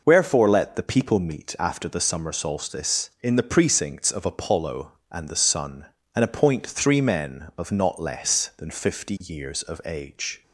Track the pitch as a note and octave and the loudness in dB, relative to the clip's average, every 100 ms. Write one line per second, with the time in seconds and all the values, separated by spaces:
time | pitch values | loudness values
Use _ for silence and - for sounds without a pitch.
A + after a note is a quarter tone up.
0 | - F3 E3+ C3 G#2 G2+ D2+ - - C3 | 8 6 6 6 6 6 2 -4 0 0
1 | - G#2+ E2+ D2+ - - E2+ - E2+ F2 | 2 0 0 -6 -10 -4 -4 -4 -6 -2
2 | - E2+ D#2+ - D#2+ D2 - D2 D2 - | -2 -2 -6 -6 -6 -6 -8 -8 -4 -4
3 | - _ B2 B2 A#2+ F3 E3+ - D2 C#2 | -4 _ 0 0 4 4 4 2 -2 -4
4 | - - F2 - - F#2+ D#2 B1+ - _ | -4 -2 -6 -6 0 0 0 -6 -10 _
5 | _ E2+ D#2 - - - C#2+ C#2 D2 _ | _ -12 -6 0 0 0 -4 -12 -20 _
6 | _ A#2 A2+ - D3 C3 - - C#3+ C#3+ | _ 0 0 4 4 4 -4 0 2 4
7 | C3+ E2+ D2 C2+ D#2+ - F2 G2+ F#2 - | 2 0 -4 -10 -14 -10 -2 0 0 0
8 | D#2+ B1 - - - _ E2 - G2+ - | -6 -4 -2 -2 -2 _ -12 -4 -4 -4
9 | - G2+ - D#2 C2+ C#2 - E2 - D#2+ | -8 -8 -8 -10 -8 -8 -8 -10 -8 -10
10 | C#2 - - - _ | -10 -10 -10 -10 _